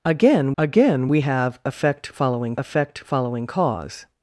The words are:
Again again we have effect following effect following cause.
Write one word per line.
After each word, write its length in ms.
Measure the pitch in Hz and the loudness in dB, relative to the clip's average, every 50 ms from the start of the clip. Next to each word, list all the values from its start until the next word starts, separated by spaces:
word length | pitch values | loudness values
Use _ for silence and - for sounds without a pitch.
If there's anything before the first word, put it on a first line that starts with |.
| _ | _
Again 520 | 165 165 151 220 262 302 185 139 135 139 | -2 2 4 4 4 4 4 2 0 0
again 540 | - 156 147 - 214 262 277 160 127 131 131 | 0 -2 2 4 4 4 4 2 0 0 2
we 100 | 147 | 2
have 420 | 151 139 143 135 127 127 127 123 - _ | 0 2 0 0 0 0 -2 -2 -4 _
effect 400 | 139 - - - 147 139 - - | -8 -6 -2 -2 -2 -2 -2 -10
following 480 | - - - 143 131 123 120 120 117 117 | -18 -4 -2 -2 -2 0 -2 -4 -4 -6
effect 400 | 139 135 - - 156 143 - _ - | -6 -8 -4 -2 -2 -2 -2 _ -20
following 480 | - - 147 135 127 120 120 120 120 | -8 -4 -2 -2 -2 -2 -4 -6 -6
cause. 600 | - - 185 180 139 107 85 76 - - - - _ _ _ | -6 -2 0 0 0 0 -4 -6 -10 -12 -16 -20 _ _ _